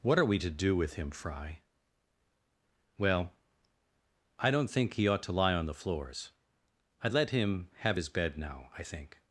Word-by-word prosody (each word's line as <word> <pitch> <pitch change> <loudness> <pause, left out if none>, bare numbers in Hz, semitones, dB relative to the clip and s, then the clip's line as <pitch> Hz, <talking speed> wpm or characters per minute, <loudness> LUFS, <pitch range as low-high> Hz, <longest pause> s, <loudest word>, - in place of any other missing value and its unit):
"What - - +4
are - - +7
we 100 -1 +3
to 90 - -2
do 95 +5 +1
with 80 -4 0
him, 75 -3 -6
Fry?" 75 +1 -9 1.4
"Well, 90 -3 +2 1.1
I 130 - +4
don't 140 -1 +2
think 125 -4 +1
he 105 -2 +2
ought 100 0 +2
to - - -5
lie 95 +1 +4
on 85 -2 -1
the 75 - -6
floors. 75 -10 -6 0.7
I'd 115 - 0
let 150 +1 +4
him 100 -8 0
have 110 -4 +1
his 85 -4 -3
bed 80 -2 -2
now, 70 -4 -10
I - - -8
think." 75 -3 -12
90 Hz, 180 wpm, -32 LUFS, 75-100 Hz, 1.4 s, are